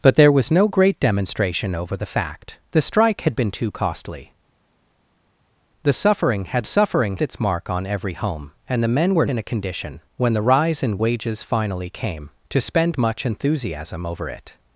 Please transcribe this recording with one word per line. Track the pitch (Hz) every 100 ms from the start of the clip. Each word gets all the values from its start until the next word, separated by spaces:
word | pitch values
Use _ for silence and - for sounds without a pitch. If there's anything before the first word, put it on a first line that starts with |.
But | 139
there | 127 147
was | 143 -
no | 165 208
great | 190 190 190
demonstration | 127 101 98 - 95 87 101
over | 87 87
the | 95 101
fact. | 110 80 76 - - _
The | 160
strike | - - 226 208
had | -
been | 117 110
too | - 110
costly. | - 95 - - 78 - _ _ _ _ _ _ _ _ _ _ _ _ _ _ _
The | 147
suffering | 131 208 208 147 101 95
had | 127
suffering | 110 - 208 156 107 95
its | - -
mark | 107 87 -
on | 90
every | 95 101 101
home, | 85 104 78 73 _ -
and | 123
the | 117
men | 127 180
were | 185 117
in | 120
a |
condition, | - 117 92 - 78 71 _
when | - 123
the | 110
rise | 110 131 165 160
in | 120 98
wages | 113 120 120 107
finally | - 117 107 92 90
came, | - 110 78 73 _ _
to | 139
spend | - 165 170 156
much | 117 110
enthusiasm | 123 104 143 151 104 76 76 85
over | 87 82 78
it. | - - - _